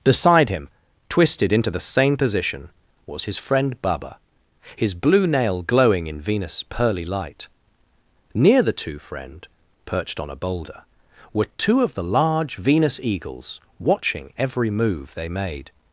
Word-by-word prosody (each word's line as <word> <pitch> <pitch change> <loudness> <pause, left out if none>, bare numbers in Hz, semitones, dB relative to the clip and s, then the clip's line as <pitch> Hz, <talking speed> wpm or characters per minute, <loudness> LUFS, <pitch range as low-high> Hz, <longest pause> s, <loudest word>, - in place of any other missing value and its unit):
Beside 160 +2 +7
him, 85 -7 -6 0.4
twisted 165 -10 +4
into 110 +1 +3
the - - -5
same 135 +2 +3
position, 130 -7 -1 0.4
was - - -5
his 100 -4 -2
friend 135 +5 -1
Baba, 90 -5 -4 0.6
his 105 -4 -1
blue 190 - +3
nail 120 - 0
glowing 105 -5 +3
in 75 -1 -9
Venus' 95 +3 -4
pearly 110 -6 -1
light. 95 +1 -7 0.8
Near - - +6
the - - 0
two 75 - -7
friend, 65 -2 -14 0.4
perched - - -5
on 75 -1 -9
a 70 - -11
boulder, 90 0 -7 0.5
were 105 -1 0
two 230 +6 +3
of 245 - 0
the - - -5
large 155 - 0
Venus 150 +1 +2
eagles, 85 - -6 0.2
watching 70 - -1
every 125 -3 -1
move 105 -10 -3
they 80 0 -7
made. 85 -7 -7
105 Hz, 145 wpm, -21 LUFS, 85-135 Hz, 0.8 s, Beside